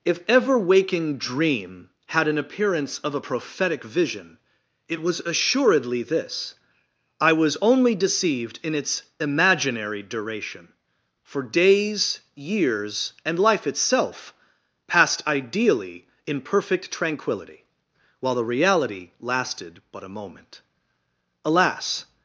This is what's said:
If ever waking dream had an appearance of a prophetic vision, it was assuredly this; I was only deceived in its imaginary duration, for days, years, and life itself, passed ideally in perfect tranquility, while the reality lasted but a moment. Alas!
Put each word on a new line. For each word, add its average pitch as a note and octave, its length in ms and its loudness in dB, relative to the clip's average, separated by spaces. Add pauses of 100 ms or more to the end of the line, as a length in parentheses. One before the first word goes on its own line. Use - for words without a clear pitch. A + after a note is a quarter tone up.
If F3 240 -2
ever B3 300 4
waking F3+ 600 2
dream B2 720 -2 (180)
had D#3+ 200 2
an D3+ 120 0
appearance D3+ 600 -4
of D3+ 140 -4
a C#3+ 80 -2
prophetic - 640 -4
vision, A2 540 -2 (500)
it E3 140 -6
was E3 200 -2
assuredly D#3 840 2
this; - 500 -4 (680)
I D#3+ 140 4
was D#3+ 300 2
only B3 320 6
deceived D3 680 -2
in D#3 120 -4
its - 300 -6 (140)
imaginary C#3 840 0
duration, G#2 680 -8 (540)
for - 180 -6
days, G3 760 2 (160)
years, C#3 800 -2 (100)
and E3 160 -2
life G#3 260 2
itself, C#3+ 680 -2 (520)
passed - 400 0
ideally C3+ 800 -2 (220)
in D3 160 -6
perfect F#3 500 -2
tranquility, A2+ 720 -6 (560)
while B2+ 140 -2
the A#2+ 100 0
reality A#2+ 720 0
lasted A#2+ 640 -6 (120)
but G2 120 -14
a F#2+ 100 -14
moment. G2 460 -14 (840)
Alas! E3 640 0 (200)